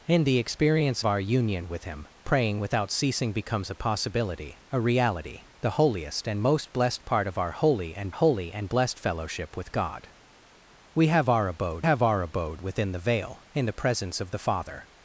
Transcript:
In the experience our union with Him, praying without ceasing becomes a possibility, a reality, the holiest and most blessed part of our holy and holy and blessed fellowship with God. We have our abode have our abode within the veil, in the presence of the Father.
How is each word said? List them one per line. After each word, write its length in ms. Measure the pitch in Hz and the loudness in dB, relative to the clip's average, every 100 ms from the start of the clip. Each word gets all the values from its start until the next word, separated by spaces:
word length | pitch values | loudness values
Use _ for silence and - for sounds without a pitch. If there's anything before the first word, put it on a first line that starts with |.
| - | 4
In 160 | 170 | 4
the 160 | 139 127 | 6 2
experience 640 | 113 - 151 156 147 120 | 0 2 4 4 2 2
our 140 | 110 101 | 2 2
union 480 | 98 127 113 92 85 | 2 2 2 -2 -4
with 160 | 85 | -8
Him, 240 | 90 76 73 - | -8 -12 -14 -14
praying 380 | - 139 113 104 | 0 2 2 0
without 320 | 101 117 101 | 0 -2 -2
ceasing 400 | - 143 - 120 | -2 -2 0 -2
becomes 360 | 104 - 110 92 | -4 -2 -4 -4
a 60 | |
possibility, 800 | 95 117 104 120 107 107 82 73 - - | -4 -2 -2 -2 -2 -2 -6 -10 -14 -4
a 80 | 131 | 0
reality, 640 | 117 120 123 87 76 113 - - | 2 2 2 0 -8 -14 -20 -4
the 80 | 117 | -2
holiest 580 | - 156 98 73 - - | 4 2 2 -6 -6 -4
and 120 | 101 | 0
most 300 | 117 151 - | 2 0 -2
blessed 320 | 127 123 - | 0 0 0
part 220 | - 113 98 | 0 0 0
of 100 | 90 | -2
our 140 | 87 | -4
holy 440 | - 156 120 82 | 2 2 2 -2
and 180 | 95 98 | -6 -8
holy 420 | - 160 110 85 | 2 2 2 -4
and 180 | 104 98 | -6 -2
blessed 320 | 120 127 - | 0 0 -2
fellowship 560 | 104 82 80 - 82 - | -4 -4 -6 -8 -8 -8
with 160 | - | -4
God. 360 | 117 85 76 - - - - - - - - - | -2 -2 -6 -16 -20 -20 -20 -20 -20 -20 -20 -4
We 140 | 151 160 | 2 4
have 200 | 165 127 | 4 4
our 200 | 117 98 | 4 2
abode 380 | 85 92 82 | 0 -4 0
have 200 | 165 135 | 2 4
our 200 | 117 104 | 4 4
abode 400 | 85 92 80 78 | 0 -2 -4 -4
within 300 | 92 - 101 | -6 -2 -2
the 80 | 90 | -2
veil, 440 | 90 117 92 - - | 0 0 -2 -12 -8
in 140 | 147 120 | -2 -2
the 60 | |
presence 460 | - 127 117 92 - | 0 -2 0 -4 -6
of 120 | 95 | -6
the 80 | 101 | -4
Father. 500 | - 95 - 69 - - | -2 -2 -4 -12 -16 -20